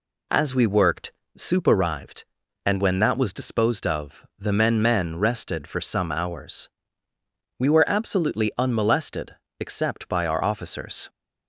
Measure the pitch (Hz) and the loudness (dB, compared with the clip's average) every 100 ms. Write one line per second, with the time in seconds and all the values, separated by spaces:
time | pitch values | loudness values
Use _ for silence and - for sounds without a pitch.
0 | _ _ _ - 147 131 113 104 92 - | _ _ _ 0 2 2 4 6 4 2
1 | - _ _ - - 185 165 101 87 73 | -10 _ _ -6 0 2 4 4 2 -2
2 | - - - _ _ _ - 98 95 95 | -10 -18 -20 _ _ _ -2 2 2 2
3 | 113 117 113 - - - 117 117 95 76 | 2 2 -2 -2 -4 0 0 0 -2 -4
4 | 76 - _ _ 101 101 113 113 113 110 | -6 -16 _ _ -2 2 2 2 2 2
5 | 85 82 107 120 - 82 73 87 - 104 | -2 0 0 0 -4 -6 -4 -6 -2 -2
6 | 85 78 87 80 76 - - _ _ _ | -2 -2 -4 -6 -8 -8 -8 _ _ _
7 | _ _ _ _ _ _ 135 156 - 202 | _ _ _ _ _ _ 2 4 4 0
8 | 226 190 156 - 110 - 131 113 107 147 | 0 0 0 0 -2 0 0 2 2 2
9 | - 87 - - _ _ - - 156 - | 0 -6 -10 -14 _ _ -6 -2 -2 -4
10 | - 90 85 80 95 107 87 - - - | -4 -2 0 0 0 -2 -6 -8 -6 -6
11 | - _ _ _ | -6 _ _ _